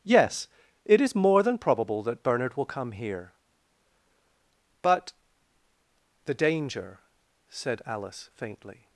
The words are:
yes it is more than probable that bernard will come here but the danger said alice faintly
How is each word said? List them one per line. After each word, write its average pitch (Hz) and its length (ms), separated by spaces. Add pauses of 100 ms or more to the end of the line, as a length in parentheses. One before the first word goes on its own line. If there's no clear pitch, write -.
yes 202 440 (360)
it 214 160
is 277 140
more 196 300
than 240 140
probable 113 460
that 117 200
bernard 123 340
will 139 80
come 123 260
here 98 420 (1500)
but - 320 (1120)
the 147 80
danger 131 680 (480)
said - 360
alice 101 500
faintly 101 500 (100)